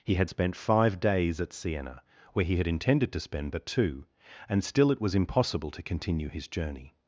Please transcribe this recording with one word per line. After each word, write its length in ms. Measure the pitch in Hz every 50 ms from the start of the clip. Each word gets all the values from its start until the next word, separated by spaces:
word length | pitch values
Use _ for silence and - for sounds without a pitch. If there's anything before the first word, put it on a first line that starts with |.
| _
He 120 | - 98
had 160 | 90 95 -
spent 260 | - - 90 90 90
five 460 | - - - 110 110 113 113 98 90
days 400 | - 107 98 92 87 85 82 82
at 120 | 87 -
Siena, 500 | - - - 87 78 73 69 65 65 - _ _ _ - - -
where 120 | _ 110 90
he 120 | 85 92
had 100 | 87 87
intended 460 | 85 85 80 - 123 139 151 127 92
to 80 | - 80
spend 300 | - - - 73 73 71
but 160 | - 82 _
two, 400 | - - 131 110 85 67 67 - _ _ _ _ - - - - -
and 140 | 101 101
still 280 | 98 - - 135 143 143
it 100 | 139 -
was 140 | 110 101 90
impossible 560 | 98 92 - - 131 123 - - 78 - 76
to 120 | - -
continue 460 | 82 - 90 82 - - 85 80 76 71
his 200 | - 78 69 -
journey. 460 | - 95 80 76 71 67 67 69 _ _ _